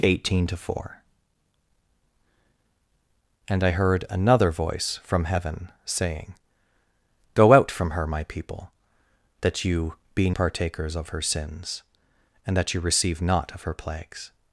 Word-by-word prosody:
Eighteen 90 -1 +3
to 90 - -6
four. - - -9 2.5
And 95 -1 0
I 90 - +5
heard 95 0 +1
another 100 -1 +5
voice 80 0 -3
from 90 -3 -1
heaven, 90 -1 -4 0.2
saying: 90 +2 -3 1.0
Go 110 +4 +10
out 140 - +9
from 90 -3 -3
her, 80 -1 -3
my 75 0 -4
people; - - -12 0.7
that - - 0
you 85 -2 -2 0.2
be 95 -2 +2
partakers 85 -3 -3
of 80 -1 -8
her 80 - -7
sins 80 +2 -3 0.6
and 95 -1 -1
that 90 - +1
you 90 - -3
receive 85 0 +2
not 85 -1 0
of - - -14
her - - -6
plagues. - - -11
90 Hz, 130 wpm, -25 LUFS, 80-95 Hz, 2.5 s, Go